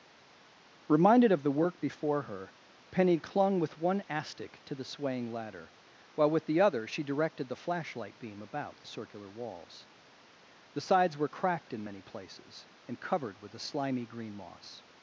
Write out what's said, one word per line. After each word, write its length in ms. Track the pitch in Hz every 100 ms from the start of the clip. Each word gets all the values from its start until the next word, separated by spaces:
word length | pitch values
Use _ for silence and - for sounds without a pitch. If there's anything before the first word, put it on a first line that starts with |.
| - - - - - - - - -
Reminded 440 | 156 185 247 240
of 100 | 175
the 100 | 143
work 280 | 139 175 -
before 420 | 143 - 151 143
her, 300 | 123 98 95 - - - -
Penny 260 | - 185 165
clung 400 | - 196 196 190
with 200 | 156 -
one 260 | 170 196 190
astic 500 | 151 - - 101 - -
to 100 | 139
the 80 |
swaying 480 | 127 - 143 127 117
ladder, 400 | 113 110 95 82 - - - -
while 160 | - 151
with 160 | 160 -
the 140 | 160
other 260 | 202 131 110
she 160 | -
directed 460 | 143 143 156 - 131
the 80 | 123
flashlight 640 | - 175 147 123 101 -
beam 200 | 117 101
about 400 | 104 147 107 -
the 60 | -
circular 420 | - 107 107 101
walls. 600 | 104 117 87 80 - - - - - - - - - -
The 60 | 147
sides 380 | - 185 180 147
were 100 | 147
cracked 460 | - 185 170 -
in 100 | 113
many 200 | 104 98
places 640 | - 107 92 - - - - - -
and 140 | 120
covered 400 | - 185 123 95
with 140 | 104
a 40 | 113
slimy 460 | - 151 135 127
green 300 | 113 117 110
moss. 500 | 101 90 - - - - -